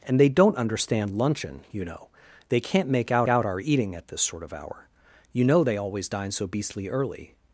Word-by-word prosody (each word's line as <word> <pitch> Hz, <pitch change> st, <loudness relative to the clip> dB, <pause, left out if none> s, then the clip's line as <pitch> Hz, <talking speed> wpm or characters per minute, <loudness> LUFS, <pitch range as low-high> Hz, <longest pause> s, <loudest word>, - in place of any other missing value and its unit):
And 130 Hz, 0 st, +1 dB
they 140 Hz, 0 st, +8 dB
don't 190 Hz, +9 st, +5 dB
understand 110 Hz, -3 st, -1 dB
luncheon, 140 Hz, +5 st, -2 dB
you -, -, -7 dB
know -, -, -14 dB, 0.4 s
they 120 Hz, -, +4 dB
can't 190 Hz, +8 st, 0 dB
make 125 Hz, -2 st, 0 dB
out 120 Hz, 0 st, +3 dB
out 120 Hz, -2 st, +3 dB
our 95 Hz, -2 st, -3 dB
eating 125 Hz, -, 0 dB
at 85 Hz, -, -16 dB
this -, -, -6 dB
sort -, -, 0 dB
of -, -, -14 dB
hour. -, -, -13 dB, 0.4 s
You 125 Hz, 0 st, +1 dB
know 165 Hz, +6 st, +6 dB
they 105 Hz, -, 0 dB
always 100 Hz, -1 st, -5 dB
dine 100 Hz, -1 st, -6 dB
so 100 Hz, +1 st, -3 dB
beastly 105 Hz, 0 st, -6 dB
early. 130 Hz, -1 st, -5 dB
120 Hz, 215 wpm, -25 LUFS, 100-135 Hz, 0.4 s, they